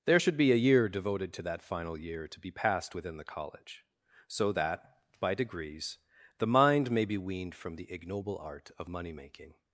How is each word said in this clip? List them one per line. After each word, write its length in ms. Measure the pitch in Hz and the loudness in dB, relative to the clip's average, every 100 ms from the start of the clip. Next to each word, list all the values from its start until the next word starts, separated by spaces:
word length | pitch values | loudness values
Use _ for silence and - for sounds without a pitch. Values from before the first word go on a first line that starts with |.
"There 140 | - 170 | 6 6
should 200 | 180 151 | 4 4
be 160 | 139 | 6
a 80 | 117 | 6
year 260 | 127 131 110 | 8 6 4
devoted 460 | 95 95 98 92 | 0 -2 -2 -4
to 80 | - | -6
that 200 | 87 82 | -6 -8
final 360 | - 90 82 80 | -6 -6 -4 -8
year 280 | 82 82 78 | -8 -8 -10
to 140 | - | -12
be 120 | 92 | -14
passed 440 | - 113 92 - | -2 0 0 -4
within 240 | 90 85 78 | -8 -10 -12
the 80 | |
college, 600 | 76 - 76 - - - _ _ _ _ _ | -12 -10 -10 -12 -18 -20 _ _ _ _ _
so 260 | - 104 | 0 0
that, 480 | 90 78 90 - _ _ _ | 2 -2 -4 -10 _ _ _
by 140 | 95 | -2
degrees, 680 | 98 117 85 76 78 - - _ _ - _ | -2 -4 -6 -10 -10 -12 -12 _ _ -20 _
the 100 | 113 | 4
mind 440 | 127 143 147 127 | 6 8 6 2
may 160 | 113 104 | 2 2
be 100 | 101 | -2
weaned 380 | 92 92 90 | -2 -4 -6
from 220 | - - - | -8 -10 -10
the 140 | 87 | -10
ignoble 460 | 92 85 101 98 92 | -12 -8 -6 -6 -8
art 340 | 76 71 - - | -10 -12 -16 -16
of 140 | 85 | -10
money 240 | 87 85 | -8 -8
making." 420 | 76 69 - 76 _ _ | -12 -16 -20 -20 _ _